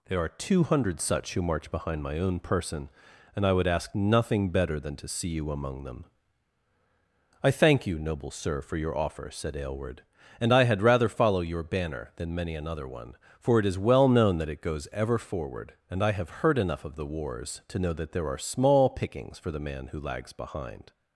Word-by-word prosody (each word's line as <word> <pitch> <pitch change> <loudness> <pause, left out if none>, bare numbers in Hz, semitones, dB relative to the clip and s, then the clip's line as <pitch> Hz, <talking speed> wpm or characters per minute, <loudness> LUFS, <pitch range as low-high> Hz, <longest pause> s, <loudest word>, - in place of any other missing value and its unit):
There - - -2
are - - -1
two 185 -4 +2
hundred 125 - +1
such - - -1
who 95 - 0
march 80 -1 -3
behind 80 -2 -5
my 70 +2 -5
own 90 0 -1
person, 85 -5 -3 0.5
and 100 - 0
I 95 - +5
would 90 0 +2
ask 85 -1 -1
nothing 105 -1 +3
better 85 -4 +1
than 75 -1 -8
to - - -13
see 95 - -3
you 80 -2 -4
among 70 -2 -7
them." 65 -2 -13 1.4
"I 135 - +7
thank 145 -2 +6
you, 90 -6 -3
noble 75 -3 -6
sir, - - -4
for - - -6
your 80 0 -3
offer," - - -4
said - - -8
Aylward, 70 -1 -9 0.4
"and 115 +1 +2
I 130 +1 +9
had 110 -6 +2
rather 120 +1 +7
follow 105 -4 +3
your 85 0 -4
banner 85 -2 -5
than 85 -1 -7
many 85 -2 -4
another 75 -2 -7
one, 65 - -13 0.2
for 115 -2 +4
it 105 - +1
is 95 -2 0
well 125 +7 +7
known 110 -9 +6
that 80 -1 -3
it 75 - -10
goes 80 -2 -4
ever 110 +3 0
forward, - - -8
and 95 +3 -3
I 105 0 +3
have 105 - -8
heard 160 -1 +4
enough 90 -4 -1
of - - -11
the 80 -1 -7
wars 75 +1 -7
to - - -6
know 90 -3 -1
that 80 -1 -8
there - - -3
are - - -4
small 135 0 +5
pickings - - -8
for - - -7
the 75 - -6
man 70 -3 -8
who 75 - -9
lags 65 -4 -8
behind. - - -11
85 Hz, 215 wpm, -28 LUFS, 75-110 Hz, 1.4 s, I